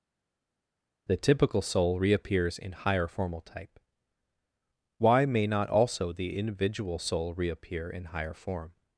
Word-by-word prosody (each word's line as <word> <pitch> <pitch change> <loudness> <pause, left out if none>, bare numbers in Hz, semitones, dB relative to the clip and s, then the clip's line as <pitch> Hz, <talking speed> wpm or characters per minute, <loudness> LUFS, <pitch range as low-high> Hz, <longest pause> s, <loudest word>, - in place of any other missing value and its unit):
The 95 - +3
typical 140 -3 +4
soul 90 -1 +1
reappears 95 -2 +2
in 95 - -11
higher 90 -2 0
formal 85 -1 -5
type; - - -15 1.2
why 120 +5 +7
may 110 -6 +2
not 105 -1 0
also 100 -6 +2
the 90 +2 -5
individual 100 -3 -3
soul 85 +2 -3
reappear 85 0 -5
in 90 0 -10
higher 80 -2 -6
form? 85 -3 -9
95 Hz, 125 wpm, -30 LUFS, 85-105 Hz, 1.2 s, why